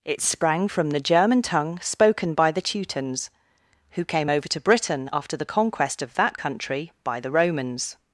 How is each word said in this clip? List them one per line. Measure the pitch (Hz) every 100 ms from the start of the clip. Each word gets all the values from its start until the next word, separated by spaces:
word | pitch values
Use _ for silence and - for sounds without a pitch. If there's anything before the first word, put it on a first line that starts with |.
It | - 147
sprang | - - 160 160 196
from | - 156
the | 147
German | 139 170 208 254
tongue | 233 170 156 175
spoken | - - 214 214 175
by | 156 160
the | 160
Teutons, | - 208 190 139 135 127 - _ _ _ _ _ _
who | -
came | 170 160 147
over | 147 -
to | 156
Britain | 190 226 - 143 135
after | 147 - 151
the |
conquest | 156 - 220 - 139 -
of | 135
that | - 226
country | - 147 127 - 139 165 _
by | - 120
the | 131
Romans. | 156 175 156 127 123 - - _